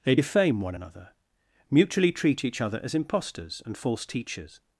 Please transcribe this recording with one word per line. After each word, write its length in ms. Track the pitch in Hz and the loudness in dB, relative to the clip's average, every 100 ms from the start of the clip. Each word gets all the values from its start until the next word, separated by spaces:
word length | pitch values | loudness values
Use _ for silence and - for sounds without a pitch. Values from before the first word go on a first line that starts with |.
They 120 | - | 4
defame 480 | 139 143 208 185 110 | 2 4 2 4 2
one 140 | 92 | -4
another, 380 | 90 90 90 90 _ _ _ _ _ _ | -6 -12 -16 -20 _ _ _ _ _ _
mutually 420 | 139 170 - 180 | 4 6 4 2
treat 320 | 170 160 127 | 2 0 2
each 160 | 127 - | -4 -2
other 200 | 110 110 | -4 -4
as 100 | - | -4
impostors 680 | 156 156 202 - - 82 - - | -4 -2 -4 -4 -12 -12 -12 -10
and 120 | 104 | -6
false 280 | 127 117 - | -4 -4 -4
teachers. 540 | 123 - - 76 - _ | -8 -8 -12 -12 -20 _